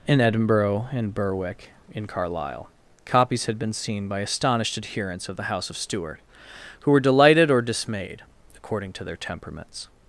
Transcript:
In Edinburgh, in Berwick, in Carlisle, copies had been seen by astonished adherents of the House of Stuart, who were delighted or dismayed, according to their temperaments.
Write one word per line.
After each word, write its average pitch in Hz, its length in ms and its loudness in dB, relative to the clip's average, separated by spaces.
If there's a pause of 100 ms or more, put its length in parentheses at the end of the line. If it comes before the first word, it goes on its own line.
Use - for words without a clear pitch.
In 143 120 6
Edinburgh, 110 720 2
in 113 200 -2
Berwick, 95 580 -4 (240)
in 107 140 -8
Carlisle, 82 640 -6 (360)
copies 127 420 2
had 113 120 -4
been 110 140 -4
seen 101 340 -6
by 98 120 -4
astonished 113 580 0
adherents 98 500 -6
of 95 80 -10
the 98 140 -8
House 95 200 -4
of 82 80 -10
Stuart, 82 440 -6 (600)
who 147 100 2
were 143 100 6
delighted 147 500 8
or 123 100 4
dismayed, 110 600 -6 (340)
according 98 380 -8
to - 100 -12
their 85 140 -8
temperaments. - 720 -12 (180)